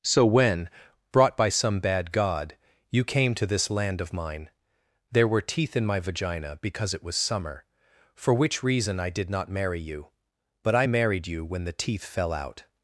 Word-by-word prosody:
So - - +6
when, 110 -7 +4 0.4
brought 130 0 +6
by 110 -2 +4
some 100 0 +2
bad 95 -3 -1
god, 90 -7 -1 0.3
you 125 +2 +2
came 125 -1 +2
to 105 - -1
this 105 -1 +1
land 100 -3 -2
of 90 0 -8
mine, 80 -3 -7 0.6
there 115 -1 +6
were 110 -1 +2
teeth 155 +6 -3
in 120 -3 +1
my 100 -2 0
vagina 85 -5 -5
because 105 -1 -3
it - - -9
was 85 0 -7
summer, - - -1 0.5
for - - +2
which 150 +2 +2
reason 120 -7 +1
I 90 0 -2
did 95 +1 -5
not 95 -3 -4
marry 95 -3 -3
you. 75 -2 -10 0.6
But 110 +2 +3
I 125 +2 +5
married 115 -8 +1
you 80 -1 -6
when 90 +2 -6
the 85 -1 -6
teeth 105 +1 -4
fell 85 -3 -3
out. 70 -4 -8
95 Hz, 190 wpm, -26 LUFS, 85-115 Hz, 0.6 s, So